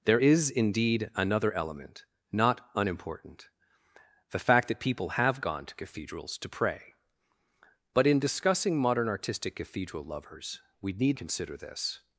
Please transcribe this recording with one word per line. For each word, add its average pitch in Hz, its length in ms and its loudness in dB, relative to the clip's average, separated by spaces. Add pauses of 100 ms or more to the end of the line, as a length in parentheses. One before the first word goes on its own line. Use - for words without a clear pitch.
There 113 140 6
is, 147 320 6
indeed, 113 640 2
another 104 380 2
element, 78 520 -8 (260)
not 113 420 2
unimportant: 87 760 -4 (840)
the - 80 -4
fact 123 300 6
that 113 100 -2
people 120 300 -2
have 131 320 0
gone 76 240 -4
to - 100 -18
cathedrals 78 640 -10
to - 100 -10
pray. 90 460 -4 (1000)
But 131 140 4
in 143 140 6
discussing 170 580 0
modern 120 300 2
artistic 101 480 -4
cathedral 85 480 -8
lovers, 76 560 -12 (200)
we 98 120 -4
need 131 260 0
consider 78 400 -6
this. - 480 -10 (140)